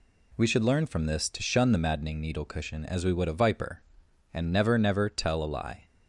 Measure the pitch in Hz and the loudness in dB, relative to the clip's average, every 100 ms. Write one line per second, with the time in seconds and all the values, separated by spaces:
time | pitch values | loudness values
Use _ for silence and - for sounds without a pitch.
0 | _ _ _ - 113 127 110 143 160 82 | _ _ _ 2 2 4 2 2 0 -2
1 | 78 78 - - - 123 127 98 80 76 | 0 -2 -4 -6 0 2 4 4 2 -2
2 | 78 78 78 78 76 - - 78 78 92 | -4 -4 -4 -6 -6 -8 -8 -8 -6 -2
3 | 92 87 85 78 113 90 - - _ - | 0 0 -2 2 0 0 -8 -10 _ -20
4 | _ _ _ - 85 95 107 117 104 98 | _ _ _ -6 0 2 2 4 2 2
5 | 104 - 80 80 76 73 - - _ _ | 0 -2 -2 -2 -2 -4 -8 -12 _ _